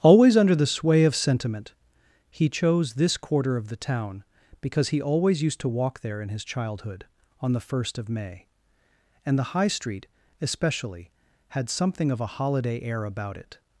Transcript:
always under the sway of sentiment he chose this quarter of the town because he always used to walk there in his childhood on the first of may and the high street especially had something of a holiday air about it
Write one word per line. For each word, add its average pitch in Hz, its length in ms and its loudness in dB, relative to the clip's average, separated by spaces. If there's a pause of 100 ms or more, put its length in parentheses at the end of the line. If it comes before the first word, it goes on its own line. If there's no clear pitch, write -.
always 220 320 10
under 202 200 6
the 147 100 4
sway 160 380 2
of 156 120 4
sentiment 117 580 -2 (540)
he 156 220 0
chose 165 440 0
this 156 240 0
quarter 135 380 -2
of 110 120 -6
the 113 80 -8
town 104 480 -6 (360)
because 143 300 -2
he 151 100 0
always 156 440 0
used 156 160 -2
to 135 100 -4
walk 123 300 -4
there 107 220 -8
in 104 80 -8
his 107 140 -8
childhood 107 640 -8 (340)
on 127 140 -2
the 120 60 0
first 123 400 -6
of 107 100 -10
may 101 380 -8 (800)
and 135 100 2
the 135 160 -4
high 190 140 2
street 107 400 -6 (340)
especially 113 680 -6 (380)
had 131 200 -6
something 180 400 -2
of 123 100 -2
a 113 200 -8
holiday 131 420 -2
air 117 220 -6
about 101 340 -8
it - 220 -20 (220)